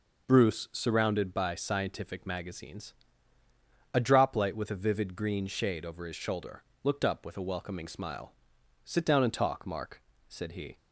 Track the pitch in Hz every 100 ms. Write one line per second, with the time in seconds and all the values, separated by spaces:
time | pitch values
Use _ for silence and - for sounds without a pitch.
0 | _ _ - 127 113 - - - 123 110
1 | 110 104 92 98 90 87 - 98 98 -
2 | 101 98 98 90 87 - - 101 - _
3 | _ _ _ _ _ _ _ _ _ 127
4 | 117 135 131 117 101 107 104 98 107 101
5 | 98 92 107 101 95 - 107 85 85 85
6 | 85 - - 90 - - _ _ 139 143
7 | 113 85 85 98 92 90 - 92 85 -
8 | 87 65 58 _ _ _ _ _ - 175
9 | 165 143 123 - 92 - - 80 - -
10 | _ _ _ - 85 90 73 - _